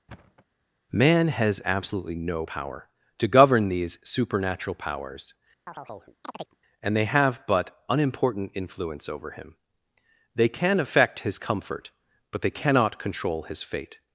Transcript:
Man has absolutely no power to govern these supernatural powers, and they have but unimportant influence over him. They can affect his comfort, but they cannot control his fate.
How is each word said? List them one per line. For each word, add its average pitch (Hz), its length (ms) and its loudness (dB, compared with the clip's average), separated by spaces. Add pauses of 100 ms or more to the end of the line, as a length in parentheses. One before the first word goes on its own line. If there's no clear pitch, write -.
(920)
Man 165 360 4
has 110 360 0
absolutely 92 520 -4
no 82 300 -4
power 69 460 -10 (300)
to 113 80 2
govern 123 420 8
these 87 360 -2
supernatural 95 720 -2
powers, 69 580 -10 (1500)
and 104 100 0
they 107 120 2
have 131 420 2
but 92 300 0 (100)
unimportant 123 640 0
influence 87 540 -6
over 76 240 -10
him. 78 240 -16 (800)
They 113 140 4
can 180 320 0
affect 131 400 2
his - 160 -4
comfort, - 540 -6 (400)
but 104 100 -6
they 104 80 0
cannot 123 500 2
control 87 440 -4
his - 200 -6
fate. - 360 -10 (160)